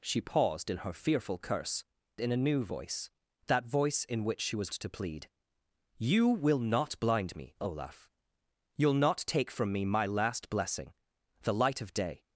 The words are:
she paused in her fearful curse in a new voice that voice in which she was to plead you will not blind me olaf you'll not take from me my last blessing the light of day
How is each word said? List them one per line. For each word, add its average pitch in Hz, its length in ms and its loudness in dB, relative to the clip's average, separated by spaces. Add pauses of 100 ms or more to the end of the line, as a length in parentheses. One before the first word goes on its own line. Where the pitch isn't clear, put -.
she - 180 0
paused 98 500 0
in 92 80 -2
her 92 160 -6
fearful 120 440 0
curse - 480 -4 (360)
in 120 100 0
a 123 60 2
new 135 260 2
voice 87 480 -8 (360)
that 123 180 2
voice 143 400 0
in 113 200 -2
which 110 160 -2
she - 140 -4
was 104 180 -4
to - 160 -8
plead 80 400 -6 (720)
you 202 300 4
will 151 300 4
not 120 400 0
blind 113 380 0
me 65 240 -12
olaf 76 500 -8 (680)
you'll 143 180 4
not 143 240 4
take - 320 0
from 104 220 -2
me 98 120 0
my 101 220 2
last 104 440 -2
blessing 87 440 -4 (480)
the 107 120 2
light 127 260 2
of 104 140 -10
day 87 300 -2 (120)